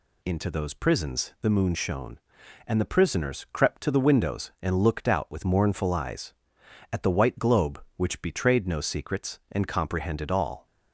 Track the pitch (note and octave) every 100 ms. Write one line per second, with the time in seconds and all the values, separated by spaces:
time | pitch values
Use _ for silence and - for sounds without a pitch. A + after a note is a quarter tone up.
0 | _ _ - E2 - D#2 D2+ - D#3+ D3
1 | D2+ B1+ - _ A2 G#2 F#2+ E2+ - C#2
2 | F2 A2 _ _ - - - A2 G#2 -
3 | F#3+ F2+ C#2+ C2+ - - C#3 _ - C3+
4 | C3+ C#3 E2 A1 - _ F#2 F#2 A2 A2
5 | - E2+ - D2+ F#2 F#2 G#2 F#2+ F#2 F2
6 | C2 G#1+ - _ _ _ - - - -
7 | G2 F2+ A#2+ - A#2 A2+ D2+ C#2+ - -
8 | F2+ - E2+ - B2 B2+ F#2 D#2+ - D2+
9 | - G2 - - _ G2+ F#2+ - D#2+ E2+
10 | E2 D2+ D2+ F#2 C#2 A#1 _ _ _